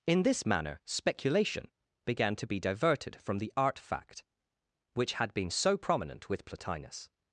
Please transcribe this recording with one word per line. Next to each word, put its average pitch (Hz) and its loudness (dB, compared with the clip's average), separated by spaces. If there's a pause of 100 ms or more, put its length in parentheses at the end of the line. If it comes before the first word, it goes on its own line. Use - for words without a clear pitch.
In 180 4
this 254 2
manner 80 0
speculation - 0 (360)
began 110 2
to 120 -6
be 101 -2
diverted 113 0
from 101 -4
the 104 -4
art 135 2
fact, - -8 (720)
which 120 0
had 113 0
been 92 -2
so 196 2
prominent 92 -2
with - -2
Plotinus. - -8 (240)